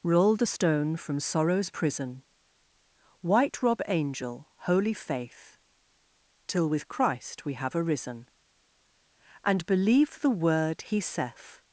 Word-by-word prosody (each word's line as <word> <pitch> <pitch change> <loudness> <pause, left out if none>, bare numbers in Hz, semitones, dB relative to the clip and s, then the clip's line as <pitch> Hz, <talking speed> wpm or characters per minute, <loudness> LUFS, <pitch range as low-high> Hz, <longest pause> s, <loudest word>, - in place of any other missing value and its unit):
Roll 175 +5 +5
the 235 +2 +1
stone 155 -5 +1
from 145 -3 -4
sorrow's 175 +6 +1
prison, 135 -4 -3 1.0
White 230 +9 +2
rob 235 -1 +3
angel, 140 -6 -3
holy 195 +5 +2
Faith, 125 - -8 0.9
Till 170 -3 +1
with 150 -1 -2
Christ 125 +4 -2
we 145 -2 -4
have 130 +3 -5
arisen, 125 -8 -3 1.1
And 190 -4 +1
believe 220 +10 +4
the 285 -2 +3
word 160 -5 +1
He 210 -1 -1
saith 125 - -6
165 Hz, 120 wpm, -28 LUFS, 145-195 Hz, 1.1 s, Roll